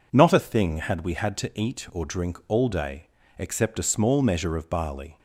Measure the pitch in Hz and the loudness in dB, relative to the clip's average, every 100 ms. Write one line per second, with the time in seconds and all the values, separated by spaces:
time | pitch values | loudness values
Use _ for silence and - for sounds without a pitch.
0 | _ 120 165 175 - 113 90 78 - 90 | _ 6 8 6 2 0 0 -2 -4 -4
1 | 87 85 107 101 - - 113 - - 87 | -2 -2 -4 -4 -8 -4 -4 -6 -10 -8
2 | 78 92 87 82 - 113 127 90 71 69 | -6 -4 -4 -6 -2 0 0 -2 -4 -8
3 | _ _ _ - 92 - 110 - - - | _ _ _ -12 -8 -2 -2 0 -4 0
4 | 107 139 123 87 85 82 - 87 80 69 | 2 4 2 0 -2 -4 -4 -4 -4 -8
5 | 71 - | -12 -16